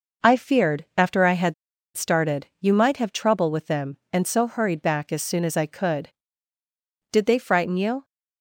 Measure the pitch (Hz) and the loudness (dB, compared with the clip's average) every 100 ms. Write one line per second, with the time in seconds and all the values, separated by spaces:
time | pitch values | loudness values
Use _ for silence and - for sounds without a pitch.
0 | _ _ 226 254 - 262 175 147 - - | _ _ 2 2 2 2 2 -2 -4 -2
1 | 180 190 180 180 180 160 _ _ _ - | 0 2 2 2 -2 -4 _ _ _ -12
2 | - 165 156 143 - _ 196 202 240 285 | -2 0 0 -4 -8 _ 0 4 2 0
3 | 220 - 214 214 165 156 - 151 139 143 | -6 -2 -2 0 0 -2 -4 -4 -4 -12
4 | _ 180 185 233 233 233 214 160 170 151 | _ -2 0 -2 -2 -2 -2 -2 -2 -4
5 | 143 156 - 175 170 165 151 - 185 147 | -4 -6 -4 -2 -2 -2 -4 -4 -4 -4
6 | 165 _ _ _ _ _ _ _ _ _ | -8 _ _ _ _ _ _ _ _ _
7 | _ 220 208 247 - 180 175 180 202 262 | _ 0 2 0 2 0 2 -2 -2 -4
8 | _ _ _ _ | _ _ _ _